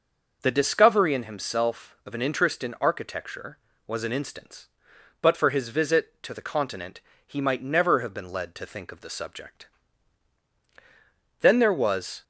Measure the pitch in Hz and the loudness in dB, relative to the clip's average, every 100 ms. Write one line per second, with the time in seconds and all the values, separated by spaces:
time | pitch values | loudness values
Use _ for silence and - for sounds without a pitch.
0 | _ _ _ _ 135 127 135 - 220 202 | _ _ _ _ 0 2 0 6 6 8
1 | 175 135 107 104 - 113 117 113 - _ | 2 0 -4 -10 -4 0 0 -2 -18 _
2 | - 117 131 151 170 - 123 - 147 - | -12 -4 -4 0 -2 -2 -8 0 0 0
3 | - 85 - - 120 143 _ _ - 113 | -8 -10 -10 -14 -14 -18 _ _ -8 -4
4 | 113 127 - - - - - _ _ - | -2 -4 -6 -12 -18 -20 -20 _ _ -20
5 | - _ 160 170 147 135 117 127 147 160 | -20 _ 2 4 2 2 -2 -2 2 2
6 | - _ - 110 - 151 135 98 90 - | 0 _ -14 -12 -4 -2 -2 -6 -10 -14
7 | _ _ _ 143 139 131 131 160 180 139 | _ _ _ -2 -2 -2 0 0 2 2
8 | 120 101 90 92 87 - 92 107 87 87 | 0 -8 -6 -6 -6 -10 -12 -10 -12 -16
9 | 87 - 82 - - _ - _ _ _ | -14 -10 -10 -12 -16 _ -20 _ _ _
10 | _ _ _ _ _ _ _ - _ _ | _ _ _ _ _ _ _ -20 _ _
11 | _ _ _ _ 170 240 226 165 110 95 | _ _ _ _ 4 6 4 2 0 0
12 | - - | -4 -14